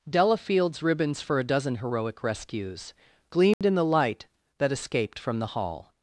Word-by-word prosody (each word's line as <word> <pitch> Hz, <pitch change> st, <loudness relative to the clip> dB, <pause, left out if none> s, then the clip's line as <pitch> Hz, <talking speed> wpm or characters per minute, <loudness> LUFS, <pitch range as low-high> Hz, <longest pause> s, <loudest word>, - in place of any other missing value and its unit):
Delafield's 180 Hz, -3 st, +3 dB
ribbons 160 Hz, -3 st, 0 dB
for 145 Hz, -3 st, 0 dB
a -, -, 0 dB
dozen 135 Hz, 0 st, 0 dB
heroic 115 Hz, -1 st, -4 dB
rescues 100 Hz, -4 st, -6 dB, 0.3 s
gleamed 195 Hz, +5 st, +4 dB
in 195 Hz, -, +3 dB
the 170 Hz, -2 st, +3 dB
light 155 Hz, -9 st, +1 dB, 0.3 s
that 140 Hz, -1 st, +1 dB
escaped 115 Hz, -5 st, -3 dB
from 120 Hz, -3 st, -3 dB
the 115 Hz, -, -2 dB
hall. 105 Hz, -, -6 dB
140 Hz, 160 wpm, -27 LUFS, 115-165 Hz, 0.3 s, gleamed